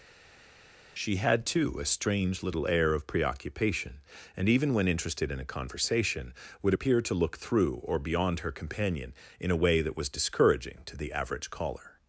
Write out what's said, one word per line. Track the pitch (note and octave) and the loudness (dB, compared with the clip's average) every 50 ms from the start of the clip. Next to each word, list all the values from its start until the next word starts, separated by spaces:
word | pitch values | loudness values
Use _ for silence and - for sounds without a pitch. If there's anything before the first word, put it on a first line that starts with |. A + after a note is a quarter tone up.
| - - - - - - - - - - - - - - - - - - - | -20 -20 -20 -20 -20 -20 -20 -20 -20 -20 -20 -20 -20 -20 -20 -20 -20 -16 -10
She | - - A2 G2+ | -6 -2 0 0
had, | F#2+ A2 B2 A#2+ A#2 A2+ | 2 4 4 2 2 0
too, | - - E3+ D3+ C#3 - C2+ | 0 0 0 0 0 -2 -4
a | C#2+ | -4
strange | - - - - G#2+ G2+ G2+ F#2+ F2+ F#2 - | -4 -4 -2 0 0 2 2 0 0 -2 -2
little | - F#2 D#2+ D#2+ C#2+ | -4 -4 -2 -2 0
air | D#2+ F2 E2+ D#2+ D#2 D#2 | 2 2 4 4 4 2
of | D2 - | 0 -2
preoccupation, | - - F2 D#2 C2+ B1 - - - - - A2 G#2+ - - - - - - _ - - - - - - | -2 -2 0 0 0 -2 -6 -10 -10 -4 -2 0 0 0 -2 -8 -10 -12 -16 _ -20 -20 -20 -20 -14 -6
and | - F#2 G#2 | 0 2 4
even | A#2 C3 D3 D3 B2+ | 4 4 4 2 2
when | G#2+ F#2+ | 2 2
interested | F2+ E2+ E2 - E2 - - - C#2 | 2 2 0 -2 -6 -4 -4 -4 -4
in | C#2+ C2 | -4 -6
a | C2 | -8
conversation | - - C#2 C2 C2+ - - - - A#2+ A#2+ G#2+ - - - B1+ A#1+ - - - - - - - | -8 -8 -8 -8 -8 -6 -6 -2 0 0 0 0 0 -4 -6 -8 -12 -14 -18 -20 -20 -16 0 2
would | G2 | 2
appear | F#2+ - - C3+ B2 A#2+ | 2 2 2 2 2 4
to | A#2+ - G#2+ | 2 2 2
look | F2 E2+ D2+ - | 2 2 0 0
through | - - - B2 A2 F#2 C#2+ B1 A#1+ | -10 -6 2 4 4 4 4 0 -4
or | - - E2+ D#2+ | -4 -2 -2 -2
beyond | C#2+ D#2+ D#2+ E2+ F#2 F#2 E2+ D#2+ | 0 0 0 2 2 2 0 -2
her | - E2 | -4 -6
companion | D2 - F2 D#2 - - G#2 G2 E2+ C#2+ B1+ B1+ - - - - - _ | -6 -6 -10 -8 -4 -4 -2 -2 -2 -4 -6 -10 -14 -18 -20 -20 -14 _
in | - F2+ | 0 0
a | F2 | 2
way | D#2+ E2+ F2 E2+ D#2+ | 4 6 6 6 4
that | D2+ D2+ - | 2 0 -2
was | D#2+ D2+ C#2+ | -4 -6 -6
discouraging | - D#2 - - - - C#3 G#2 D2 B1+ - - - - - | -4 -4 -6 -4 4 6 6 6 6 4 -2 -10 -14 -12 -16
to | - - | -14 -8
the | C#2 D#2 - | -8 -8 -6
average | - D2 C2+ - C2+ B1+ - - | -4 -6 -4 -4 -6 -8 -8 -10
caller. | - - E2+ D2 B1 - - - - _ _ | -6 -6 -4 -4 -4 -8 -14 -20 -20 _ _